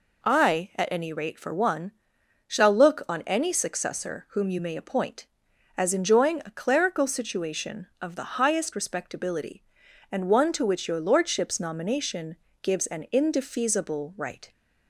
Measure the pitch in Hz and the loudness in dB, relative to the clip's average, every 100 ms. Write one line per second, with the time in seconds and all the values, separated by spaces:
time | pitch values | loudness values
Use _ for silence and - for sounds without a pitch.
0 | _ _ 214 285 262 160 185 - 180 175 | _ _ 2 4 4 2 -4 -4 -2 -2
1 | 160 156 156 - - 160 220 160 180 _ | -4 -6 -6 -8 -8 0 0 0 -8 _
2 | _ _ _ _ _ - 208 208 302 - | _ _ _ _ _ 4 4 8 6 6
3 | - 170 - 202 349 339 - - - - | -6 -8 -2 -2 0 -2 -4 -4 -4 -6
4 | - - - 202 190 180 170 160 - 262 | -8 -10 -6 -2 -2 -2 -4 -8 -2 -2
5 | 175 - - _ _ _ _ - 185 190 | -2 -6 -20 _ _ _ _ -2 0 0
6 | 185 220 277 330 - - - 285 359 359 | 4 6 6 0 -8 -6 2 2 2 2
7 | 277 - - 190 165 156 - - 180 _ | -2 -2 -4 -4 -4 -6 -8 -10 -14 _
8 | 175 175 - - 269 320 320 202 - 180 | -12 -10 -10 0 2 2 -4 -6 -6 -6
9 | - 160 180 165 - - _ _ _ - | -8 -8 -4 -4 -8 -16 _ _ _ -20
10 | _ 196 180 220 320 311 220 180 - 165 | _ -4 4 4 4 0 0 0 -2 -2
11 | 160 294 339 - 175 - 165 165 175 285 | 4 4 4 -2 -2 -4 -6 -4 -2 -2
12 | - 175 160 160 _ _ - 185 - 160 | -4 -8 -10 -14 _ _ -2 0 -2 -8
13 | - 247 311 294 254 - 233 208 160 151 | 0 2 2 0 -4 -4 0 0 -2 -6
14 | 147 190 139 - - _ _ _ | -6 -8 -8 -8 -20 _ _ _